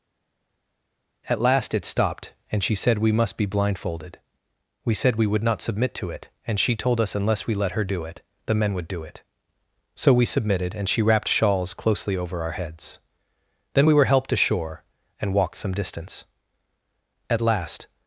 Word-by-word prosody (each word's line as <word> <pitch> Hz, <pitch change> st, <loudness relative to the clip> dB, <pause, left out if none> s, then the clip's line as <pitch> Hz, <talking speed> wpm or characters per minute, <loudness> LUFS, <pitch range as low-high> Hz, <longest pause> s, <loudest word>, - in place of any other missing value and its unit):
"At -, -, -2 dB
last -, -, +2 dB
it -, -, +1 dB
stopped, -, -, +1 dB, 0.2 s
and 105 Hz, -2 st, -2 dB
she 110 Hz, -, +1 dB
said 115 Hz, +2 st, +3 dB
we 110 Hz, 0 st, +2 dB
must 115 Hz, -2 st, 0 dB
be 105 Hz, -, 0 dB
blindfolded. 95 Hz, -5 st, -4 dB, 0.7 s
We 115 Hz, -, 0 dB
said 120 Hz, +1 st, +3 dB
we 110 Hz, -1 st, +2 dB
would 105 Hz, +1 st, -1 dB
not 115 Hz, -2 st, 0 dB
submit 125 Hz, +5 st, +1 dB
to 90 Hz, -6 st, -5 dB
it, -, -, -12 dB, 0.2 s
and 105 Hz, -4 st, -1 dB
she 120 Hz, -, +2 dB
told 120 Hz, +1 st, -1 dB
us 105 Hz, -3 st, +2 dB
unless 105 Hz, +1 st, +1 dB
we 110 Hz, -, -1 dB
let 100 Hz, -2 st, -2 dB
her 110 Hz, +1 st, -2 dB
do 90 Hz, -4 st, -4 dB
it, 80 Hz, -, -13 dB, 0.2 s
the 110 Hz, -, -1 dB
men 105 Hz, -2 st, 0 dB
would 90 Hz, -3 st, -6 dB
do 85 Hz, -4 st, -7 dB
it. 80 Hz, -, -15 dB, 0.7 s
So 135 Hz, -, +5 dB
we 120 Hz, -1 st, +4 dB
submitted, 95 Hz, -3 st, +2 dB
and 100 Hz, -2 st, -4 dB
she 110 Hz, -, +3 dB
wrapped 110 Hz, 0 st, +2 dB
shawls 95 Hz, -4 st, +2 dB
closely 100 Hz, -2 st, -1 dB
over 90 Hz, -1 st, -5 dB
our 80 Hz, -, -4 dB
heads. 80 Hz, -2 st, -5 dB, 0.7 s
Then 140 Hz, +2 st, +4 dB
we 155 Hz, -1 st, +5 dB
were 145 Hz, -2 st, +5 dB
helped 135 Hz, 0 st, +1 dB
ashore, 80 Hz, -3 st, 0 dB, 0.4 s
and 100 Hz, -1 st, -3 dB
walked 100 Hz, -, 0 dB
some 95 Hz, -3 st, +1 dB
distance. 90 Hz, -3 st, -1 dB, 1.1 s
At 115 Hz, -1 st, +1 dB
last 110 Hz, -8 st, 0 dB
100 Hz, 185 wpm, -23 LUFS, 90-110 Hz, 1.1 s, So